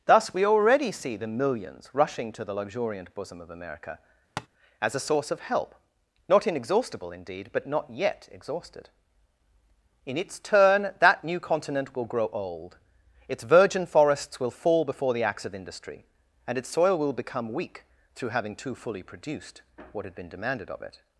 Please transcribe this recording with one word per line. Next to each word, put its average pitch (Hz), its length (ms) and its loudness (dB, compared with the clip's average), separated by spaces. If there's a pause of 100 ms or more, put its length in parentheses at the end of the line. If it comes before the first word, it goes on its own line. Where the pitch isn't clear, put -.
Thus, 214 280 6
we 190 120 2
already 214 460 4
see 127 240 -6
the 104 120 -6
millions 110 640 -4
rushing 135 400 0
to 113 120 -10
the 101 100 -6
luxuriant 101 580 -6
bosom 90 260 -12
of 85 120 -16
America, 82 480 -12 (800)
as 113 140 0
a 135 40 -2
source 147 300 0
of 170 120 -4
help, - 340 -4 (540)
not 196 180 6
inexhaustible 143 640 -2
indeed, 92 400 -12
but - 160 -4
not 143 220 -4
yet 127 420 -4
exhausted. - 580 -12 (1160)
In 131 120 -6
its - 220 -6
turn, 196 600 6
that 180 260 6
new 170 140 -2
continent 143 580 -4
will 123 80 -2
grow 110 240 -2
old; 90 480 -8 (500)
its - 160 -8
virgin 180 420 6
forests 147 540 2
will 123 120 -2
fall 165 340 2
before 131 280 -2
the 117 100 0
axe - 200 -2
of 95 100 -8
industry, 85 520 -14 (420)
and 123 100 -4
its 127 120 -6
soil 180 280 4
will 147 160 -2
become 117 380 -6
weak 165 320 -8 (320)
through 123 140 -6
having 107 260 -4
too 127 180 -8
fully 107 300 -10
produced - 600 -12 (280)
what 101 140 -8
had 92 100 -14
been 90 140 -14
demanded 101 420 -8
of - 100 -10
it. 50 200 -16 (200)